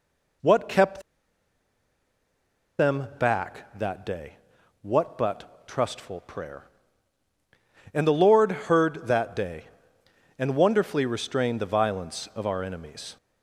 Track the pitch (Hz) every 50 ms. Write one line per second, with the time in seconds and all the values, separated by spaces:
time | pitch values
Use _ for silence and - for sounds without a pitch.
0 | _ _ _ _ _ _ _ _ - 147 208 233 - - - 196 190 196 - -
1 | - _ _ _ _ _ _ _ _ _ _ _ _ _ _ _ _ _ _ _
2 | _ _ _ _ _ _ _ _ _ _ _ _ _ _ _ - 151 143 139 139
3 | 135 - - - 127 120 113 95 90 - - - - - - 98 107 98 92 -
4 | - 110 95 85 76 69 - _ _ _ _ _ _ _ _ _ - 101 110 147
5 | 170 - - - 123 104 98 - - - - _ _ - - 135 123 - - -
6 | - - 95 87 _ - - 101 85 71 71 67 - _ _ _ _ _ _ _
7 | _ _ _ _ _ _ _ _ _ _ _ _ _ _ _ _ _ - - 151
8 | 151 156 147 151 180 202 220 220 220 196 185 147 - - 170 165 160 156 147 -
9 | - 113 123 117 113 - - - 101 87 82 78 - - _ _ _ _ _ _
10 | _ _ _ _ _ _ _ - 131 139 135 139 175 208 226 214 190 - - 147
11 | 135 123 117 110 - - - 135 127 120 117 110 104 90 104 107 110 107 98 95
12 | 87 80 - - - - _ 113 104 104 95 92 92 95 92 82 82 76 73 -
13 | - - - _ _ _ _ _